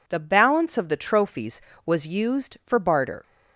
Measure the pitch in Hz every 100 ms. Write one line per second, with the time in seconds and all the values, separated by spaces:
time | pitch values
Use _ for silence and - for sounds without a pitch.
0 | _ 170 156 196 240 311 330 - 170 147
1 | - 220 202 - 110 - - - - 165
2 | 151 190 226 277 - - - 240 180 151
3 | 127 85 _ _ _